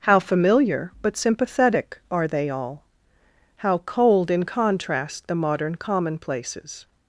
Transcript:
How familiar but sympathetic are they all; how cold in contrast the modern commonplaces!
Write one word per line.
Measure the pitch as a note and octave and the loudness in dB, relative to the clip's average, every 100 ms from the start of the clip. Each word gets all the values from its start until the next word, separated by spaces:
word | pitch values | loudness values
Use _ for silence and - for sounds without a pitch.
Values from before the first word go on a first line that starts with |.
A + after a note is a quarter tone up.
How | - G3 | 6 4
familiar | - F3+ F3+ A#3+ B3 C3+ F3 - | 4 2 4 4 2 -2 -6 -4
but | G#3+ | -4
sympathetic | - A#3 A3+ B3 - B3+ G3 - - _ | -2 -2 0 -2 2 2 2 -4 -18 _
are | F3 D#3 | -4 -2
they | D3+ D3 | -2 -4
all; | C3+ B2 D3 _ _ _ _ _ _ _ _ | -4 -8 -10 _ _ _ _ _ _ _ _
how | G3+ F3 | 0 0
cold | - - A#3+ G3 F3 | -2 2 4 4 2
in | F3 | -2
contrast | F3+ B3 A3 F#3+ - C#3 D3 - - | -2 -2 -2 -2 -4 -6 -6 -14 -6
the | E3+ | -4
modern | D#3 D3 D3+ E3 | -2 -2 -4 -6
commonplaces! | - F#3+ E3 D#3 - C3 A#2+ - - - - _ | -4 -2 -2 -6 -6 -6 -8 -14 -16 -20 -20 _